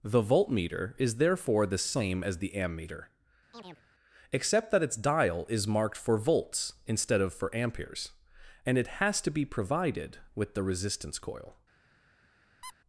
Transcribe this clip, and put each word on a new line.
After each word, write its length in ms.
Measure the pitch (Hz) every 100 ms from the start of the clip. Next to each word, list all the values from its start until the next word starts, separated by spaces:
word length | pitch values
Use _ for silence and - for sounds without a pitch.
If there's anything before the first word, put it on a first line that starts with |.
The 200 | 104 117
voltmeter 720 | 104 151 208 107 85 - 92 -
is 200 | 127 113
therefore 500 | 160 185 - 107 101
the 100 | 95
same 460 | - 139 101 92
as 160 | 101 82
the 140 | 92
ammeter, 540 | 98 90 82 82 80 - _ _ _ _ 233 185 170 _ _ _ - -
except 400 | 135 - 214 226
that 140 | 196
its 100 | 151
dial 520 | 110 139 156 110 85 -
is 180 | 113 104
marked 300 | 107 110 -
for 200 | - 110
volts 580 | 117 151 - - - - -
instead 340 | 110 - 107
of 140 | 98
for 180 | - 98
amperes, 580 | 113 120 - - - - - _ - - - -
and 100 | 127
it 240 | 120 -
has 220 | 202 202
to 80 | -
be 160 | 151 139
provided 720 | - 98 151 175 85 76 - -
with 200 | - 104
the 100 | 104
resistance 560 | 95 90 101 - 76 -
coil. 400 | - - - - _ _ _ _ _ _ _ _ _ _ 988 _